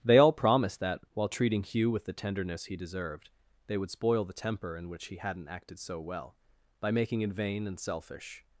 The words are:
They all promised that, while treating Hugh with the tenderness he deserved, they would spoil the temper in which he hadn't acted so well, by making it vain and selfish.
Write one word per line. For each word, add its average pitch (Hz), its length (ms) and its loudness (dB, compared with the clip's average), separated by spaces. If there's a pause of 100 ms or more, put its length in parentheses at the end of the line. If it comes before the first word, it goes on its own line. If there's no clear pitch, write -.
They 117 140 8
all 151 160 10
promised 117 460 4
that, 92 220 -2 (120)
while 104 160 0
treating 110 340 2
Hugh 113 280 2
with 107 140 -2
the 92 80 -6
tenderness 95 520 -4
he 98 100 -6
deserved, 85 540 -8 (380)
they 104 100 -2
would 95 140 -2
spoil 113 340 2
the 92 80 -12
temper 101 420 -4
in 87 140 -10
which 85 180 -10
he 95 100 -10
hadn't 90 300 -6
acted 87 320 -12
so 87 200 -8
well, 80 360 -10 (440)
by 107 120 0
making 113 300 0
it 104 100 0
vain 101 360 -2
and 92 120 -6
selfish. - 640 -8 (160)